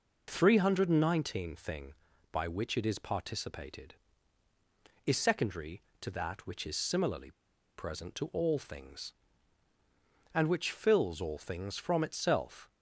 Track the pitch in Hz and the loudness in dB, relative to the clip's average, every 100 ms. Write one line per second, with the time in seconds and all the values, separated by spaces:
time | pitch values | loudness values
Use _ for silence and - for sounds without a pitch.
0 | _ _ - - 185 226 185 190 185 160 | _ _ -12 4 6 6 4 2 4 4
1 | 156 170 147 98 85 80 - 76 69 - | 4 2 0 -4 -6 -8 -6 -6 -8 -18
2 | _ _ _ 80 85 87 117 - 107 98 | _ _ _ -4 -2 -2 -2 0 0 -2
3 | - 98 - - - - 69 - - - | -4 -4 -4 -6 -6 -10 -12 -14 -16 -20
4 | _ _ _ _ _ _ _ _ _ _ | _ _ _ _ _ _ _ _ _ _
5 | - 135 - 208 113 85 78 92 _ _ | 0 2 2 2 0 -2 -8 -12 _ _
6 | - 98 82 98 - 87 - - - 180 | -8 -4 -4 -6 -10 -8 -6 -4 -2 0
7 | 165 76 67 _ _ _ _ - 87 78 | 0 -2 -10 _ _ _ _ -10 -8 -6
8 | 87 - 151 - 165 151 - 73 67 71 | -8 -6 -4 0 2 0 -2 -12 -12 -12
9 | - _ _ _ _ _ _ _ _ _ | -14 _ _ _ _ _ _ _ _ _
10 | _ _ _ 165 156 175 - - 214 208 | _ _ _ 2 4 2 -2 0 6 6
11 | 98 80 82 76 - 87 98 - - 170 | 4 0 -4 -4 -6 -4 -4 -6 0 2
12 | 156 - - 123 64 - - _ | 2 -2 2 2 2 -12 -20 _